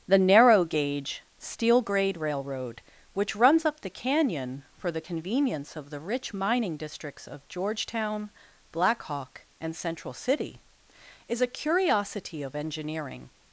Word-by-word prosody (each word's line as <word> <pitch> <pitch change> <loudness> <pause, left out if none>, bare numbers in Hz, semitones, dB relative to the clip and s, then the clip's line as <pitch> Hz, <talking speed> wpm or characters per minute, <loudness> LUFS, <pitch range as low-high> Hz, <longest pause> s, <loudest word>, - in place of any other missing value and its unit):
The 195 +1 +7
narrow 205 +1 +9
gauge, 145 -3 -2 0.2
steel 235 +2 +3
grade 195 -4 0
railroad, 135 -6 -4 0.3
which 200 +1 -1
runs 275 +9 +6
up 305 0 0
the 190 - -6
canyon 170 - -1
for 175 - -3
the 160 -1 -5
convenience 170 - -2
of 145 -2 -11
the 145 - -7
rich 230 - -5
mining 200 -3 0
districts 150 -1 -10
of 140 - -14
Georgetown, 210 +2 -3 0.4
Black 185 +8 +2
Hawk, 140 -3 -8
and 160 0 -6
Central 165 0 -6
City, 265 +4 -2 0.7
is 235 +1 -3
a 250 - +4
curiosity 210 - 0
of 135 +1 -8
engineering. 150 - -6
185 Hz, 140 wpm, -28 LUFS, 150-230 Hz, 0.7 s, narrow